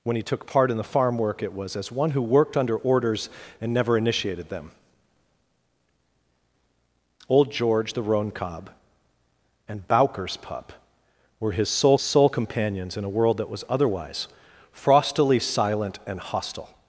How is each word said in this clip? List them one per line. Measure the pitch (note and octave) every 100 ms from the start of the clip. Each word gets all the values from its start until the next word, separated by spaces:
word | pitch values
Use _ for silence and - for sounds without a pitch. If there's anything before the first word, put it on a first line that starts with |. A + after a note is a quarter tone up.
When | A#2
he | A#2
took | G#2 - -
part | C3+ C3
in | A2+
the |
farm | G#2 C#3+ B2+ A#2+
work | G#2+ G#2
it | G2+
was | F#2+ G2
as | G#2 F#2+
one | A#2+ D#3
who | C#3
worked | A2+ C3+ D3+ D3
under | B2+ A2
orders | B2+ B2+ A#2 A2 - - - -
and | A#2
never | A#2+ A#2+ A2+
initiated | A#2 A2 G#2 F2 D#2+
them. | F2+ D#2 _ _ _ _ _ _ _ _ _ _ _ _ _ _ _ _ _ _ _ _ _ _ _ _ _ -
Old | C3+ C3+
George, | - A#2 A2 A2
the | B2
roan | G#2 G#2+ G#2
cob, | - F2+ E2+ F#2+ - _ _ _ _ _ _ _ _ -
and | G#2 F2+
Bowker's | A#2 C3+ - F2+ -
pup | - C2+ - - _ _ _ _ _ _
were | A2
his | F#2+ G#2
sole | - C#3 C3+
sole | - D3 C#3
companions | - A2 A#2+ G#2+ G2 F#2 G#2+
in |
a | G2+
world | G#2 A2+ G#2
that | G#2+
was | G#2+ -
otherwise | C3 C3+ F#2 D2+ - - - - - _
frostily | - - C#3 - - C#3 B2+
silent | - - G#2 G#2 G#2 - -
and | F#2
hostile. | - G2 - - - _